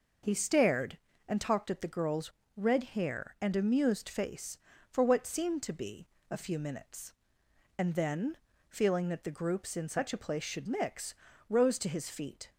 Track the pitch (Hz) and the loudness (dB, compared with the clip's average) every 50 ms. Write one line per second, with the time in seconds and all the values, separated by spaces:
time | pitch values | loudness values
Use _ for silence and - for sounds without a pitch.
0 | _ _ _ _ - 208 202 - - - - 302 254 180 135 123 131 - - - | _ _ _ _ -2 -2 0 0 0 4 6 6 6 6 4 2 -2 -4 -8 -16
1 | _ _ _ _ _ - 214 208 - - 226 - - - 185 - - 165 - 175 | _ _ _ _ _ -2 -2 -2 2 2 2 2 2 -4 -4 -4 -4 -6 -2 -2
2 | 165 156 151 160 160 - _ _ _ _ _ 208 196 220 247 262 247 - - 214 | 0 0 0 -2 -4 -8 _ _ _ _ _ -2 2 2 2 2 0 -2 -4 -2
3 | 180 147 120 - - - - _ 208 208 185 196 196 214 240 277 294 254 208 - | -2 -2 -2 -6 -8 -12 -8 _ -4 0 0 2 2 4 4 4 4 2 2 0
4 | - - - - 202 - - - - - - _ _ - - - _ _ - - | -4 -8 -4 -4 -4 -4 -6 -10 -12 -12 -14 _ _ -20 -20 -20 _ _ 2 2
5 | 254 240 247 - - - - 320 339 349 330 294 - - 160 - 120 101 107 - | 6 6 6 4 2 -4 -4 -2 -2 0 -2 -2 -4 -6 -6 -6 -6 -8 -8 -12
6 | 165 _ _ _ _ _ 151 147 - - 170 156 151 147 135 - - _ - - | -18 _ _ _ _ _ -10 -8 -4 -4 -4 -2 -2 -4 -6 -8 -10 _ -16 -16
7 | - - _ _ _ _ _ _ _ _ _ _ _ _ _ - 180 175 160 175 | -16 -16 _ _ _ _ _ _ _ _ _ _ _ _ _ -2 0 2 2 2
8 | 165 151 147 160 208 294 330 _ _ _ _ _ _ _ - - 220 196 180 180 | 0 0 0 0 -2 -4 -4 _ _ _ _ _ _ _ 0 2 4 4 4 2
9 | 180 175 175 165 - 165 151 - 165 170 180 196 - - - 175 160 156 - - | 0 -2 -2 -4 -4 -8 -6 -2 -2 0 0 -2 -4 -6 -6 -6 -6 -2 -2 -2
10 | 269 - - - - - 151 156 - - - 175 135 185 254 415 233 135 _ - | 0 0 -4 -8 -4 -4 -4 -4 -4 -6 -8 -8 -6 -4 -2 -2 -2 -4 _ -10
11 | - - - _ - - - - _ _ 202 240 254 262 247 - - 180 147 165 | -12 -12 -12 _ -20 -20 -20 -20 _ _ 4 4 4 4 4 0 -2 -2 -2 -4
12 | - - - - 151 139 - _ - - _ | -6 -6 -8 -8 -8 -8 -8 _ -20 -20 _